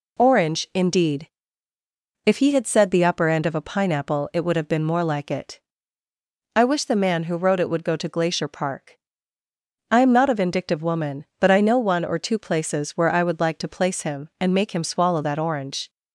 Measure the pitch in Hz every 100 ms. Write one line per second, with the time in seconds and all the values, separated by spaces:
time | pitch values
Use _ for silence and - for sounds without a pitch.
0 | _ - 247 247 160 160 - 190 180 180
1 | 165 143 160 _ _ _ _ _ _ _
2 | _ _ - - 277 277 220 220 196 180
3 | 175 - 160 160 165 156 - 196 196 147
4 | - 147 143 175 165 165 151 160 156 170
5 | 170 147 - 139 - - _ _ _ _
6 | _ _ _ _ _ 214 247 294 - 214
7 | 190 165 165 170 185 190 170 160 165 160
8 | 165 170 170 - 151 - 143 127 _ _
9 | _ _ _ _ _ _ _ _ _ 233
10 | 262 240 269 214 180 185 - 156 165 165
11 | 147 139 - _ 214 196 208 247 214 175
12 | 170 165 - 220 - 165 160 151 147 -
13 | 165 175 175 165 165 160 170 - 185 185
14 | 160 143 151 _ 185 185 208 175 160 -
15 | 175 170 147 147 160 147 135 - - _
16 | _